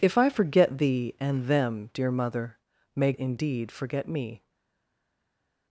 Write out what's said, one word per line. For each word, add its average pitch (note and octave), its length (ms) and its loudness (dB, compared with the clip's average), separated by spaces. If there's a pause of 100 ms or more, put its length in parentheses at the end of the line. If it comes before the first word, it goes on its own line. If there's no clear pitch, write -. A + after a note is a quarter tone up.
If F#3+ 160 2
I C4 140 4
forget E3+ 480 4
thee B2+ 420 0
and C3+ 240 -2
them, A#2+ 480 0
dear C3 180 -2
mother, A#2+ 480 -4 (380)
may C#3 160 2
Indeed B2+ 580 -4
forget - 380 -6
me. A#2+ 360 -8 (1300)